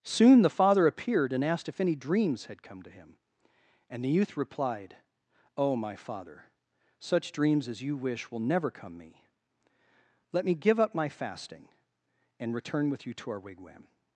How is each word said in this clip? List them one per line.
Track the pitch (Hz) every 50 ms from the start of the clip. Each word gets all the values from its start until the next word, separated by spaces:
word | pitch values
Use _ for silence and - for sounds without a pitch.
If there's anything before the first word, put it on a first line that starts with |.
| _
Soon | - - - 220 247 269 247
the | 196 151
father | - - 190 196 202 202 175
appeared | 151 - - - - 240 180 139 123
and | 131 127 139
asked | 156 170 165 - 160
if | - -
any | 190 180 160
dreams | 139 127 139 175 220 220 175 127 107 -
had | - 104 _ -
come | - 101 95
to | 90 90
him, | 92 95 82 78 80 _ _ _ _ _ _ _ _ _ _ _ _ _ _ _
and | 123 120 123
the | 131
youth | 151 185 208 - -
replied, | 151 135 _ - - 139 123 117 104 98 - - - _ _ _ _ _ _ _ _ _ _ _
"Oh, | - 143 139 135
my | 117 110 107 98
father, | - - - 113 98 90 82 76 - - _ _ _ _ _ _ _ _ _ _ _
such | - - 180 170 - -
dreams | - - 147 151 151 147 127
as | 120 117 101
you | 127 143 147
wish | 135 127 131 120 110 - -
will | 120 113
never | 113 123 165 185 160 123
come | _ - - 95 85
me. | 87 82 80 _ _ _ _ _ _ _ _ _ _ _ _ _ _ _ _ _ _ _ _ _ _ _ _
Let | - 175 185
me | 190 175
give | 151 135 214 220 220
up | 220 208 -
my | 170 156 143
fasting | - - 131 107 92 85 - - 82 76 - _ _ _ _ _ _ _ _ _ _ _ _ _ _ _
and | 120 117 117
return | 120 _ - - 147 147 147
with | 139 - -
you | 127 113
to | - - 131
our | 107 101
wigwam." | 95 101 92 87 92 82 78 85 104 _ _ _ _ _ _